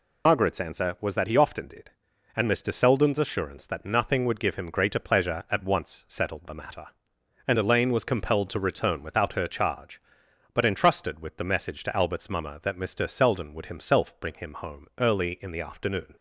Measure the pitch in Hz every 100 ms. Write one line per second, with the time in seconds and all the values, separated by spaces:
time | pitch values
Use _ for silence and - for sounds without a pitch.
0 | _ _ 156 151 95 - 85 80 90 90
1 | 101 98 95 120 147 - 69 - - _
2 | _ _ _ - 117 98 - - 127 135
3 | 147 139 147 - 73 69 - 82 98 117
4 | - 131 123 110 101 - 85 98 101 -
5 | - 104 87 82 - 101 90 95 - -
6 | _ - 92 78 80 78 80 - 78 _
7 | _ _ _ _ - 113 104 120 123 120
8 | - 117 - 104 95 104 95 - 104 80
9 | 76 113 101 - 87 - 92 69 - -
10 | _ _ _ _ _ - 117 98 175 -
11 | - 78 80 - 90 92 - 73 - 104
12 | 87 85 - 90 76 73 98 90 92 -
13 | 87 - 127 92 76 78 - 85 - 135
14 | 85 _ 82 - 82 71 85 71 73 -
15 | 123 101 87 87 95 82 78 - 101 95
16 | - -